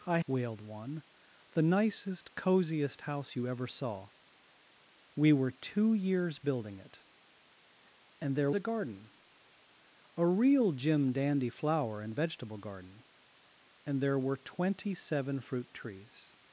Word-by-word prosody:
"I," 170 -2 +2
wailed 120 -5 -2
one, 110 +8 -10 0.5
"the 160 - +3
nicest, 195 +1 +1
coziest 160 -7 +1
house 145 -3 -6
you 125 0 -2
ever 125 0 -4
saw. 105 -7 -5 1.1
We 150 +1 +7
were 130 -3 +3
two 210 +11 +2
years 185 -6 0
building 120 -8 -3
it. 95 - -20 1.2
And 140 -1 -1
there 140 0 +2
a 200 - 0
garden 120 - -5 1.1
a 170 - +3
real 230 +5 +6
jim 145 -1 +2
dandy 135 -1 +1
flower 140 -6 -1
and 110 +1 -8
vegetable 135 -9 -3
garden 100 -1 -13 0.8
and 140 -2 -1
there 140 -1 +2
were 135 +1 0
twenty 185 +7 -3
seven 140 -5 -2
fruit 125 0 -6
trees. 100 -2 -13
140 Hz, 125 wpm, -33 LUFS, 120-170 Hz, 1.2 s, We